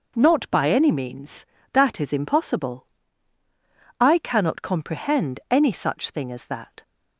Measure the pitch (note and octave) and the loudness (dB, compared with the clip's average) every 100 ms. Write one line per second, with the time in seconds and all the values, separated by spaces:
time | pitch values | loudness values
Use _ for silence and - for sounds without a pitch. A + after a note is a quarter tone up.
0 | _ A#3 C#4+ D#4 - E3+ C#3+ A3 D#4 D3 | _ 2 4 4 0 0 2 4 4 2
1 | B2+ C3 C#3 - - _ _ C4 C4+ - | -4 -8 -14 -16 -18 _ _ 2 2 0
2 | D3 C#3+ C#3+ A3 - F#3 B2+ B2 _ _ | -2 -2 0 0 0 -4 -4 -8 _ _
3 | _ _ _ _ _ _ _ _ _ _ | _ _ _ _ _ _ _ _ _ _
4 | B3+ E4+ - A#3 F3 - - E3+ - D3 | 2 2 2 0 0 -2 -4 -4 -4 -6
5 | - C#4+ D3+ B2+ _ C4+ D4+ E3+ D#3 - | 0 0 0 -6 _ 2 2 0 -6 -4
6 | - - B2+ B2 - A#2+ - - _ _ | -8 -6 -6 -8 -8 -10 -10 -20 _ _
7 | _ | _